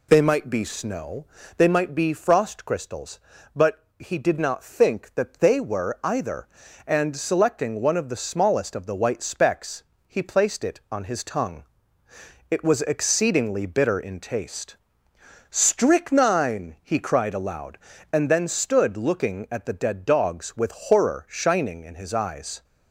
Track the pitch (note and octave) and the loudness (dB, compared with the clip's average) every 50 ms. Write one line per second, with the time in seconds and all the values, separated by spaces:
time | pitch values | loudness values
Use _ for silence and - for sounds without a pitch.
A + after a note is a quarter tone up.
0 | _ _ D#3+ D#3 D3 D#3 D3+ D3+ - B2+ A2+ A2+ G#2 - - - - G#2+ G2 E2+ | _ _ 6 6 6 4 2 0 -2 -4 -4 -4 -4 -4 -8 -10 -8 -8 -8 -8
1 | D#2 C#2+ F#2 C3 D3+ _ _ - - - - - E3+ E3+ F3+ F3+ F3+ - C#3+ D3+ | -8 -10 -12 -12 -14 _ _ -20 -20 -20 2 4 4 4 4 2 0 0 -2 -2
2 | E3 D#3+ D3+ - - F3 E3+ F#3 G#3+ - - - - - A2+ F#2 - _ F2+ D2+ | -2 -2 -2 -2 2 4 4 4 4 -2 -10 -18 -6 -4 -4 -4 -4 _ -12 -12
3 | C#2 - - _ _ _ - - - _ _ C#3 D#3 D#3 - _ _ _ _ _ | -12 -14 -18 _ _ _ -20 -20 -20 _ _ 2 2 2 2 _ _ _ _ _
4 | - - F3+ D#3 A#2+ E3+ E3 D3+ D#3+ C#3 B2+ - - - - - A#3+ E3+ A2+ G2+ | -8 -6 -6 0 0 0 0 2 -2 -2 -2 -6 -10 -20 2 4 4 4 4 -2
5 | - - _ - B2 - _ _ E3 F#3 B3 C#4+ A3+ A#2 G#2+ F#2+ F2 G2 A#2+ _ | -10 -8 _ -6 -6 -6 _ _ 4 4 4 2 -2 -4 -2 -2 -2 -4 -4 _
6 | - E3 A3+ C4 F#3 A2+ E2 C2 - _ _ - - - - - - - D#3 D3+ | -4 -4 -2 -2 -4 -6 -8 -8 -10 _ _ -20 -20 -20 -20 -20 -4 -2 0 0
7 | D3+ D3+ C#3 C#3+ - - F#3 F3 G#3 A#3+ - - C#3 A2+ A2+ G#2+ A2+ D3 E3 F3+ | 0 -2 -4 -8 -4 -2 2 2 2 2 2 -4 -6 -4 -4 0 0 0 0 0
8 | D3+ B2 B2 - - - - E3+ F#3 G#3+ F#3 A2+ F#2+ - - G#2+ F2 G2+ G2+ F#2 | -4 -6 -8 -8 -8 -6 -2 0 2 2 2 0 -2 -4 -10 -10 -8 -8 -2 0
9 | A2+ A#2+ B2 - - - - _ E3+ C3 F2+ - - - - - _ _ _ _ | 0 0 0 -2 -8 -12 2 _ 2 2 2 -2 -10 -14 -14 -16 _ _ _ _
10 | _ _ _ G3 F#3 - - G3 G3+ G#3 - - - F#2+ - - _ _ G#2+ G#2 | _ _ _ -6 -6 0 2 2 2 2 -2 -4 -6 -6 -6 -8 _ _ -8 -8
11 | G2 F2 B2 A2+ - - - D3+ B2 F#2 E2+ D#2 D2 _ _ _ _ _ _ _ | -6 -6 -8 -8 -8 -6 -4 -4 -4 -4 -6 -12 -18 _ _ _ _ _ _ _
12 | _ _ - - - - - _ _ _ E3 - - D#3+ D#3 B2 D3 D3 D3 - | _ _ -20 -20 -20 -20 -20 _ _ _ -6 -2 2 2 2 2 0 -4 -4 -2
13 | - - - - G#3+ A#3 F#3 D3 A#2 G#2+ G2 G2+ G2+ F#2+ - C3+ C#3+ A#2+ G2+ F#2 | -2 -2 0 2 2 2 2 2 0 0 -2 -4 -6 -2 0 2 2 2 2 0
14 | - G2 F#2+ E2+ - - B2+ A2 E2+ - - - - - - _ _ _ _ _ | -4 -6 -12 -12 -10 -6 -6 -6 -6 -6 -12 -14 -14 -14 -20 _ _ _ _ _
15 | _ _ _ _ - - - - _ _ - - - - - - A3+ C#4 E4+ E4 | _ _ _ _ -20 -20 -20 -20 _ _ -2 0 2 2 2 2 4 4 4 4
16 | E4+ - C#4 C#4 C4 A3+ F#3+ E3+ D3 B2+ A2 G2+ F2+ E2 D#2+ _ _ - E3+ C#3 | 4 2 2 4 4 4 4 2 2 0 -2 -4 -8 -12 -16 _ _ -2 -2 -2
17 | - - D#3 C3 G#2+ G#2+ F#2+ G2 F#2+ G2 F2 D#2 C#2+ C2+ C2+ _ _ - - - | 0 2 2 2 2 0 -4 -4 -6 -6 -6 -8 -12 -14 -16 _ _ -20 -20 -20
18 | - _ - D#3 D3+ C#3 D#3 E3+ F3 E3+ - - - _ C4+ C4 F#3 A#2+ F#2+ G#2+ | -8 _ 0 0 2 4 2 2 2 -2 -4 -6 -4 _ 2 2 2 2 -2 -2
19 | G#2+ D3 F#3 F3+ - A2 F2+ F#2+ G#2+ _ A#2+ A2+ _ - G#2+ - C3 A2+ G#2 F#2+ | -2 -2 -2 0 -2 -4 -4 -6 -8 _ -10 -8 _ -8 -6 -2 -2 -4 -4 -4
20 | F#2 - D3 D3 A2 F2 E2+ E2+ - - - A2+ A#2 A2 - - - - G#3+ G#3 | 2 2 2 4 2 0 -2 -6 -14 -14 -4 -4 -4 -4 -4 -14 2 4 4 4
21 | D#3+ G2 D2 C2+ - _ - - - E3+ F3 F#3+ D3 G2+ E2+ E2 D#2+ E2 E2+ D#2+ | 4 2 -2 -6 -12 _ -12 -2 0 0 2 2 -2 -4 -6 -10 -14 -16 -14 -12
22 | G2 E2+ A2+ A2+ G#2+ F2+ D#2 D2 - - - - _ _ _ _ _ _ | -10 -4 -4 -4 -4 -4 -8 -12 -14 -14 -14 -14 _ _ _ _ _ _